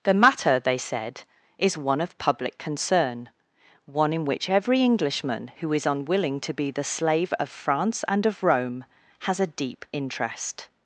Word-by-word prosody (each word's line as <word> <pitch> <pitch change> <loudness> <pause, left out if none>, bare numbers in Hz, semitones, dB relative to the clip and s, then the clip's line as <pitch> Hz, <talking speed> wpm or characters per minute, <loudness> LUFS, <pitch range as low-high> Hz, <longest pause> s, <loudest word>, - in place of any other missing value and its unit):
The 195 -1 +4
matter, 220 - +7
they 125 +1 +1
said, 120 -2 -6 0.3
is 195 -2 +2
one 135 0 0
of 175 +2 -5
public 125 -4 -1
concern, 145 -6 0 0.6
one 150 +2 +1
in 160 -1 -2
which 140 +6 -2
every 210 +7 +4
Englishman 150 - +1
who 160 -3 -3
is 150 0 0
unwilling 145 +1 0
to 155 +3 -5
be 145 -2 -2
the 145 - -4
slave 160 +4 0
of 145 - -2
France 150 +14 -1
and 200 +2 +1
of 215 -3 +1
Rome 125 -7 +1 0.3
has 190 -1 -2
a 195 - +2
deep 145 -5 -7
interest. 130 -5 -5
150 Hz, 165 wpm, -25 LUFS, 135-185 Hz, 0.6 s, matter